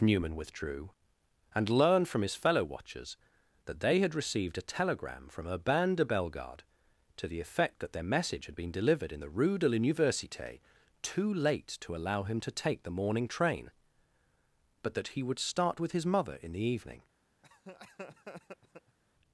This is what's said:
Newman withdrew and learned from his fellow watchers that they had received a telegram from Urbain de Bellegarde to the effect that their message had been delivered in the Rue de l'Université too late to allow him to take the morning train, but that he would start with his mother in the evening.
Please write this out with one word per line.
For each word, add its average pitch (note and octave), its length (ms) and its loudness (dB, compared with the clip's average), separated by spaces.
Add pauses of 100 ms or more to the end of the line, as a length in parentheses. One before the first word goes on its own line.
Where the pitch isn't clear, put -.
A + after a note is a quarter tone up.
Newman F#2 340 4
withdrew D#2 560 -6 (600)
and G#2+ 160 2
learned E3+ 380 6
from - 140 0
his G2 140 0
fellow D#3+ 280 2
watchers - 540 -10 (480)
that D2+ 160 -6
they C3+ 180 4
had F3 160 2
received G2+ 420 -2
a F#2 100 -8
telegram C#2 640 -4
from D#2+ 180 -10
Urbain C#3+ 480 2
de E3 100 4
Bellegarde E2+ 580 -2 (540)
to - 100 -4
the E2 140 -4
effect - 380 0
that - 140 -8
their E2+ 100 -4
message A#2+ 440 0
had D2 100 -12
been E2+ 160 -6
delivered G#2+ 400 2
in D2+ 100 -8
the D2 100 -8
Rue D3+ 280 2
de D#3+ 100 2
l'Université A#2 920 0 (420)
too G3+ 320 0
late D3 460 2
to E2+ 160 -6
allow F#2+ 280 0
him A2+ 180 -2
to - 100 -6
take - 320 -2
the E2+ 60 -8
morning G#2+ 380 0
train, C3 440 -2 (1120)
but G#2 120 -2
that F#2+ 160 -2
he C3+ 140 -4
would C3 160 -2
start - 400 0
with E3+ 120 -2
his E3+ 140 -2
mother F3+ 360 2
in E2 100 -10
the F#2+ 120 -2
evening. G2 380 -2 (2250)